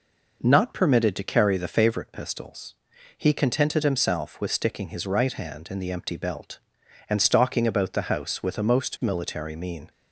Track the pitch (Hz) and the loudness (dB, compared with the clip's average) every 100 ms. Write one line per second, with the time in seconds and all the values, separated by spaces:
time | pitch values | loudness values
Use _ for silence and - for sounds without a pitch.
0 | _ _ _ _ 123 143 160 - 165 123 | _ _ _ _ 4 4 4 0 4 6
1 | 110 95 - 123 104 92 90 - 113 107 | 4 0 0 2 4 2 0 4 4 2
2 | - - 78 - - - - _ _ _ | -8 -10 -10 -10 -12 -14 -18 _ _ _
3 | - _ 151 147 131 - 151 160 147 135 | -20 _ 0 2 0 2 2 2 0 0
4 | - 85 76 - 101 - 110 - 87 85 | 0 0 -4 -4 -4 0 -2 -2 -8 -6
5 | 95 98 131 - 82 73 82 98 90 90 | -2 0 0 -2 -8 -10 -8 -4 -4 -4
6 | - 80 90 80 - - _ _ _ - | -6 -4 -4 -6 -10 -20 _ _ _ -20
7 | _ 104 - 113 127 127 117 104 95 - | _ -2 4 4 4 2 0 0 -2 -4
8 | - 82 - - 92 101 107 127 - - | -2 -4 -4 -6 -6 -2 0 0 0 -4
9 | 117 90 87 - 78 78 90 85 - _ | -4 -2 -4 -6 -8 -6 -6 -8 -12 _
10 | _ | _